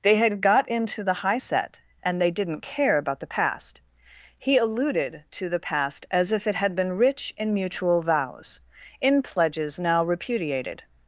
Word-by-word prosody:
They 205 +2 +7
had 215 -2 +2
got 200 +7 +5
into 225 -2 -2
the 185 -2 +2
high 195 +4 0
set 255 - -1 0.2
and 180 0 0
they 175 0 +4
didn't 170 -4 -3
care 280 - +2
about 140 -1 -3
the - - -10
past: - - -2 0.6
he 270 0 +3
alluded 230 - 0
to 185 -2 -5
the 175 0 -1
past 145 -4 -2
as 180 +2 +3
if 215 0 -1
it 210 - +1
had 185 -1 0
been 185 0 0
rich 260 +8 +1
in 215 0 -2
mutual 180 -3 +1
vows, 150 - -1 0.4
in 275 +1 +4
pledges 155 - 0
now 170 -1 +2
repudiated. 170 - -3
185 Hz, 175 wpm, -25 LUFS, 165-220 Hz, 0.6 s, They